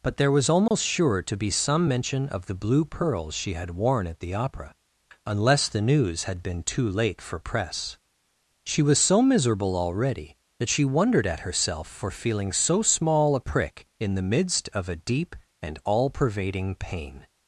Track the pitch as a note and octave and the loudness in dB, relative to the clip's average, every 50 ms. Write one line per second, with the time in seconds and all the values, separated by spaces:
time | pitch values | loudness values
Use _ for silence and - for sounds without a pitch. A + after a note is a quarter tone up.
0 | - C3 - - C#3+ C#3 C#3 C#3+ B2+ D3+ D#3+ F3+ G#3 A#3 A3 - - - - - | -4 -4 0 2 2 4 4 4 4 4 4 4 4 4 2 0 0 -2 0 2
1 | F3 C#3 G2+ F#2 F2 - A2 G2+ A2 G2+ - - - - D3 D#3+ F3 D#3 B2+ B2 | 2 4 4 2 0 -2 -4 -2 -2 0 0 0 0 2 2 2 4 2 2 0
2 | B2 - - C3 C3+ C#3+ - G#2 - - G2 F#2+ - G#2 C3 D3 E3 - - - | -2 -2 -2 -2 -2 -2 -6 -8 -6 -6 -8 -4 0 2 2 2 2 0 -4 -2
3 | F3 E3 A#2+ F2 D#2 D#2 - - - G#2 F#2 E2 F2 F2 E2+ F2+ G#2+ B2+ C3+ A#2 | -2 0 0 -2 -4 -6 -8 -6 -6 -6 -6 -6 -6 -8 -4 0 0 0 2 0
4 | F#2 E2+ E2+ _ - E2+ F#2 G#2 B2 C#3 - - - - - _ _ _ _ _ | -2 -4 -6 _ -8 -6 -4 -4 -4 -4 -6 -10 -14 -14 -16 _ _ _ _ _
5 | _ _ - _ _ - G#2+ G2+ G#2 B2 D3 C#3+ - - - G#2 G#2 A#2+ D3 D3+ | _ _ -20 _ _ -4 -2 2 4 4 4 4 2 -2 -2 0 2 4 4 4
6 | B2 F2+ E2 D#2+ - - F#2+ F2 - F#2+ F2 E2+ E2 - - - B2+ G#2 F2+ G#2 | 4 2 -2 -4 -6 -6 -6 -6 -6 -6 -6 -4 -6 -4 -2 0 0 0 0 0
7 | A#2 G#2 F2 - - - - F2 - - - A2+ F#2 D#2+ - - - - - _ | 0 0 -2 -6 -10 -10 -10 -10 -8 -4 -4 -4 -4 -4 -6 -8 -8 -10 -12 _
8 | _ _ _ _ _ _ _ _ _ _ _ _ _ - - - D3 D3 C#3+ - | _ _ _ _ _ _ _ _ _ _ _ _ _ -4 0 2 4 4 4 4
9 | - - F#3 G#3+ B3+ C4+ C4+ G#3 C3 A#2+ A2 F#2+ G2+ F#2+ F#2 F2 F2 F2 F2 G2+ | 4 4 6 6 6 6 6 4 4 4 2 2 0 0 0 0 0 0 0 0
10 | B2 C3+ B2 - D#2+ - - _ _ _ _ _ A#2+ - - - C#3+ C3+ C3 D#3 | -2 -2 -2 -4 -10 -14 -18 _ _ _ _ _ -4 -2 0 0 2 2 4 2
11 | G3 B3+ A#3 D3+ G2+ F#2 D#2+ - - F#2 F2 - - - E2+ D2+ - - - - | 4 4 4 4 2 2 -2 -4 -6 -6 -2 -2 -2 -2 -4 -6 -8 -12 -10 -8
12 | - G2+ - - - A#2 A2 G#2 G2 G2 F2+ - - - E3+ G#3 A3 - - - | -6 -6 -6 -4 -2 -2 0 0 -2 -2 -2 0 0 2 0 2 2 0 0 2
13 | E3 D#3+ D#3 D3+ D3+ D3 C#3+ B2+ - - - C#3+ F#2 - _ - - _ _ _ | 2 2 2 4 4 2 2 0 -2 -2 -2 -2 -2 -2 _ -18 -20 _ _ _
14 | A2+ G2+ G2 F#2+ F#2 F#2+ A2 D3 F#3+ F3+ - - - - - G#2 F2+ F2+ F2 D#2+ | -4 -2 -2 -2 0 0 0 0 0 0 -2 -4 -4 -4 -6 -4 -4 -4 -8 -6
15 | _ - A#2+ C#3+ E3+ _ - - - _ _ _ - D#2 D#2 - _ G2+ G#2 A#2 | _ -2 -2 -2 -2 _ -10 -18 -18 _ _ _ -10 -10 -10 -6 _ 0 0 2
16 | C3 C#3 - - D3 A#2+ G2 G#2 F#2+ F#2+ F#2 F#2+ F#2 F#2+ F#2 _ - - F#2+ F2 | 0 0 0 -2 -2 -2 0 -2 -4 -4 -4 -4 -4 -4 -6 _ -8 -8 -8 -8
17 | D2+ C2+ C2+ C#2 - _ _ _ _ | -8 -10 -14 -18 -20 _ _ _ _